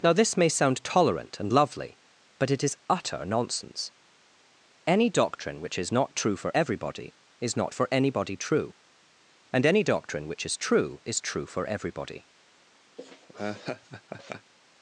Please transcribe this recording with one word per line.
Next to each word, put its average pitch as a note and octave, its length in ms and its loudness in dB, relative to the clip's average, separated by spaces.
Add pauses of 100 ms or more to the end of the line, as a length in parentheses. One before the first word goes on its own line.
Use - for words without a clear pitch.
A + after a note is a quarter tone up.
Now E3+ 100 6
this G#3+ 220 4
may E3+ 140 6
sound C3+ 340 2
tolerant G#2 560 2
and G2+ 140 -2
lovely, A#2+ 460 2 (420)
but C3 120 2
it C3+ 120 0
is C#3+ 140 -2 (120)
utter D#2+ 360 -2
nonsense. - 640 -4 (960)
Any G#3+ 220 4
doctrine E2+ 500 0
which F2 180 -6
is F2+ 140 -2
not B2 240 0
true G#2 220 0
for - 160 -6
everybody F2+ 600 -2 (260)
is A#2+ 160 -2
not G#2 160 -2
for B2+ 180 0
anybody B2+ 460 0
true, F#2+ 380 -2 (800)
and B2+ 120 2
any F#3+ 180 4
doctrine D#2 440 -2
which - 160 -8
is - 140 -4
true D2+ 480 0
is - 160 -4
true - 240 -6
for - 200 -4
everybody. E2 600 -8 (2500)